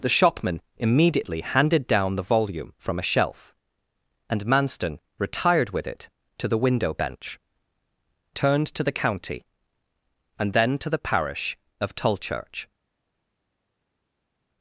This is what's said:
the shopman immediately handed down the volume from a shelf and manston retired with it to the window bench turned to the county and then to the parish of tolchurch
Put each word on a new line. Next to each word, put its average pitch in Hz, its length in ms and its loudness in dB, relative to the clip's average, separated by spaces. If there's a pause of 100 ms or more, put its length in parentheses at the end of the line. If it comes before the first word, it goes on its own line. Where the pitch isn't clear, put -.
the 127 80 0
shopman 101 520 2 (160)
immediately 123 640 2
handed 147 440 2
down 98 300 2
the 95 80 -2
volume 104 560 0
from - 180 -4
a 90 60 -4
shelf - 500 -2 (720)
and 107 180 -2
manston 123 520 0 (220)
retired 135 500 0
with 90 160 -4
it - 240 -10 (300)
to - 80 -4
the 110 100 0
window 117 360 0
bench - 460 -6 (920)
turned 143 340 2
to - 180 -4
the 139 80 0
county 95 520 -4 (960)
and 101 140 0
then 117 260 2
to - 100 -4
the 156 100 0
parish - 580 -2 (240)
of 101 160 -4
tolchurch - 720 -4 (1900)